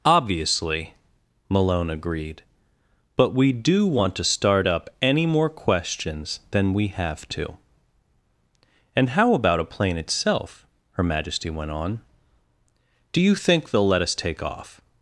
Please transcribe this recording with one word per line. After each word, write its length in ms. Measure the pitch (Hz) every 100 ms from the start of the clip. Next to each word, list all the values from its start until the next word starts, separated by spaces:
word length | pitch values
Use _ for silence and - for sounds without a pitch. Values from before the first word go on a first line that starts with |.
"Obviously," 920 | 151 170 113 85 78 - 82 80 76 _ _ _ _ _ _
Malone 400 | 98 92 90 85
agreed. 540 | 80 85 82 78 78 _ _ _ _ _ _ _
"But 200 | - 123
we 160 | 127 135
do 320 | 123 113 190
want 300 | 202 127 95
to 80 | -
start 440 | 87 - 104 98 92
up 240 | 82 - _
any 240 | 131 147 165
more 240 | 156 156
questions 880 | 156 - 90 - - 82 76 78 - _
than 220 | 101 98
we 140 | 98 104
have 400 | 95 85 76 -
to." 280 | - 76 80 _ _ _ _ _ _ _ _ _ _ _ _ _ -
"And 140 | 131
how 240 | 147 240
about 260 | 185 101 85
a 60 | 82
plane 320 | - 98 82
itself?" 680 | 78 - 214 175 - - _ _ _
Her 120 | -
Majesty 460 | 87 78 78 - 85
went 220 | 78 76
on. 300 | 78 85 113 _ _ _ _ _ _ _ _ _ _ _
"Do 80 | -
you 160 | 185
think 360 | 196 - 170 -
they'll 180 | 110 101
let 140 | 90
us 120 | 85
take 280 | - 87 76
off?" 380 | 78 - - - _ _